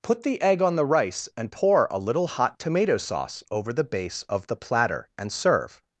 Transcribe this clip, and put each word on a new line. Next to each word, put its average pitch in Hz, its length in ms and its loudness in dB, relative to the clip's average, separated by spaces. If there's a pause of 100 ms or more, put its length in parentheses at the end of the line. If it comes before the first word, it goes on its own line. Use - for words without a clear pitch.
Put 233 200 0
the 269 180 -2
egg 190 200 4
on 180 140 2
the 151 100 2
rice 135 520 0
and 113 140 -6
pour 190 400 4
a 98 80 -2
little 123 280 0
hot - 320 -2
tomato 170 380 0
sauce - 540 -6
over 107 220 -4
the 120 100 0
base 95 400 -6
of 98 240 -6
the 113 80 -4
platter - 640 -2
and 104 140 -8
serve. 92 500 0 (200)